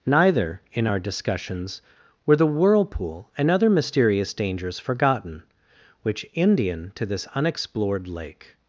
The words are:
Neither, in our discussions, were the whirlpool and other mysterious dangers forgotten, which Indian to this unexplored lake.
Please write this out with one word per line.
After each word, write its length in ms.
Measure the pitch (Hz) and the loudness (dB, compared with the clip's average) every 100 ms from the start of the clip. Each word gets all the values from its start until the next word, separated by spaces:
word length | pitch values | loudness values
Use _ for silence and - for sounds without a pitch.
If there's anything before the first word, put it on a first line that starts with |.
Neither, 560 | - 147 190 151 85 90 _ | 2 4 4 4 -2 -6 _
in 140 | - 113 | -2 0
our 120 | 101 | -2
discussions, 840 | 98 - - 92 - 90 92 - _ _ _ _ | -4 -6 -4 -4 -6 -8 -8 -12 _ _ _ _
were 120 | - 151 | 2 4
the 100 | 156 | 4
whirlpool 800 | 151 190 214 202 - 87 82 110 - | 4 4 4 2 -4 -8 -8 -12 -2
and 140 | 147 | 0
other 180 | 185 226 | 4 4
mysterious 640 | 185 - 143 117 101 95 | 4 2 2 4 2 -2
dangers 460 | - 101 92 90 - | -4 -4 -4 -6 -8
forgotten, 640 | - 127 139 123 92 80 _ _ _ _ _ _ | -8 0 0 0 -6 -14 _ _ _ _ _ _
which 220 | 110 104 - | -6 -4 -8
Indian 580 | - 190 190 95 82 90 | 0 2 2 0 -4 -10
to 100 | - | -8
this 220 | 104 98 - | -4 -4 -4
unexplored 760 | 135 160 - - 110 101 98 90 | -2 -2 -4 -8 -4 -2 -2 -6
lake. 460 | 85 78 - - _ | -10 -12 -16 -20 _